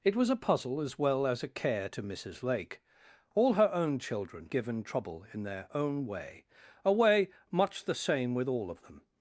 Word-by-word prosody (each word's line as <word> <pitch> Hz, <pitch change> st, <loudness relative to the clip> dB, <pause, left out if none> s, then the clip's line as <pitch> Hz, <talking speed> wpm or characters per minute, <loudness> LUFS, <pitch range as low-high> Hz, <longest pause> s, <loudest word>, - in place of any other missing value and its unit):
It 195 Hz, +2 st, +4 dB
was 250 Hz, +1 st, +4 dB
a -, -, +4 dB
puzzle 150 Hz, -, 0 dB
as 135 Hz, -3 st, -5 dB
well 140 Hz, -2 st, +2 dB
as 125 Hz, 0 st, -1 dB
a -, -, -3 dB
care 105 Hz, -7 st, -2 dB
to -, -, -8 dB
Missus 100 Hz, +2 st, -9 dB
Lake. 125 Hz, -1 st, -3 dB, 0.5 s
All 240 Hz, +4 st, +6 dB
her 215 Hz, -1 st, +6 dB
own 165 Hz, -6 st, 0 dB
children 100 Hz, -9 st, -7 dB
given 120 Hz, -3 st, -2 dB
trouble 80 Hz, -5 st, -6 dB
in 105 Hz, 0 st, -7 dB
their 95 Hz, -1 st, -7 dB
own 145 Hz, -1 st, -1 dB
way, 100 Hz, -4 st, -9 dB, 0.4 s
a 195 Hz, -, +6 dB
way 210 Hz, -3 st, +6 dB, 0.2 s
much 195 Hz, +2 st, +1 dB
the 175 Hz, -, -1 dB
same 125 Hz, -6 st, 0 dB
with 125 Hz, +2 st, -1 dB
all 120 Hz, -8 st, -2 dB
of 85 Hz, -, -12 dB
them. -, -, -21 dB
135 Hz, 200 wpm, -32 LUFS, 115-190 Hz, 0.5 s, All